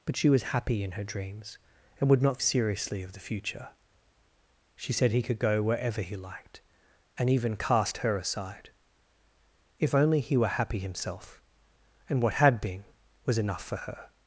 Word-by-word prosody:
But - - -3
she 150 - +4
was 135 -5 +5
happy 120 -3 -1
in 95 - -6
her 100 +3 -6
dreams 100 +1 -9 0.4
and 140 - +2
would 135 -2 +7
not 135 -2 +3
seriously 105 -5 +1
of 95 0 -12
the 100 - -15
future. 100 0 -6 1.1
She - - -5
said 125 - +3
he 120 +2 +2
could 120 -2 -3
go 105 -2 +2
wherever 115 0 -1
he 100 +2 -6
liked 95 0 -14 0.6
and 125 - +1
even 120 -4 +2
cast - - +1
her - - 0
aside, - - -6 1.1
if - - +1
only 150 +2 +5
he 140 +1 0
were 115 -3 +4
happy 110 +1 -2
himself, 95 -2 -8 0.7
and 125 -3 0
what 115 -4 +2
had 140 -6 +7
been 95 0 -7 0.4
was 125 -3 +2
enough 105 -4 -2
for - - -6
her. - - -11
110 Hz, 170 wpm, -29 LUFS, 100-125 Hz, 1.1 s, would